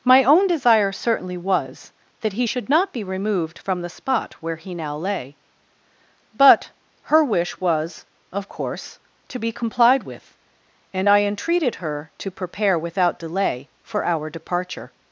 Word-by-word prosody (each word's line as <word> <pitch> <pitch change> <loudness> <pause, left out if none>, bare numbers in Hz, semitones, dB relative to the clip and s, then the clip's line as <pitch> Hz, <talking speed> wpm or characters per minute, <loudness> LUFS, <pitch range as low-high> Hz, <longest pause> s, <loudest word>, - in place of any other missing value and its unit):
My 255 +1 +7
own 330 +9 +6
desire 235 - +4
certainly 190 -4 -2
was 185 +2 -2 0.3
that 215 -3 -1
he 240 +4 0
should 250 +2 -3
not 335 +7 +3
be 235 - -4
removed 190 -3 -2
from 185 -2 -3
the 175 - -5
spot 260 +6 -3
where 165 0 -4
he 175 +3 -10
now 150 -3 -5
lay. 155 -6 -4 1.0
But 275 +4 +7 0.3
her 315 0 +5
wish 175 -10 -1
was 165 -2 -1 0.3
of 200 +1 -4
course - - -7 0.3
to 250 - -7
be 230 0 -2
complied 240 +3 +3
with; - - -13 0.6
and 190 +1 +1
I 205 0 +7
entreated 245 +8 0
her 150 -2 -6
to 195 - -5
prepare 185 0 0
without 170 +2 0
delay 165 -6 -2
for 210 - -3
our 155 -2 -1
departure. 175 +3 -5
195 Hz, 155 wpm, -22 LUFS, 170-235 Hz, 1.0 s, My